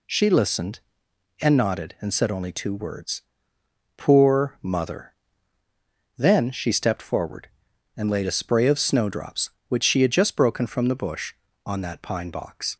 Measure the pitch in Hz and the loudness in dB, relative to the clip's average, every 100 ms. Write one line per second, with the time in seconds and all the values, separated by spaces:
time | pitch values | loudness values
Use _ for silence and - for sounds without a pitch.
0 | _ - 208 175 101 - 87 - _ _ | _ 0 4 4 2 -2 -6 -8 _ _
1 | _ _ _ _ 151 143 104 92 82 - | _ _ _ _ 4 4 2 -2 -8 -8
2 | 104 - 104 95 90 - 104 101 87 76 | -6 -2 -2 -2 -6 -6 -6 -6 -8 -10
3 | - - _ _ _ _ _ _ _ _ | -10 -12 _ _ _ _ _ _ _ _
4 | - 139 139 135 139 _ 95 90 80 85 | 6 6 8 4 -2 _ -4 -4 -4 -8
5 | - _ _ _ _ _ _ _ _ _ | -14 _ _ _ _ _ _ _ _ _
6 | _ - 143 202 120 - 120 - 117 110 | _ 0 4 4 2 -2 -2 0 0 -2
7 | - 110 82 - - _ _ _ _ - | -2 -2 -2 -8 -18 _ _ _ _ -6
8 | 107 101 95 - - 117 123 147 - 131 | -2 -2 -2 -4 0 2 2 2 0 0
9 | 107 85 - - - _ _ 123 - 135 | 0 -4 -10 -10 -12 _ _ -2 0 2
10 | 127 170 208 - 123 - 120 - 123 131 | 4 4 0 2 2 2 -4 -2 -2 -2
11 | 90 78 - _ _ _ - 98 87 85 | -4 -6 -10 _ _ _ -8 -6 -6 -10
12 | - 92 87 82 - _ - | -8 -6 -6 -10 -12 _ -10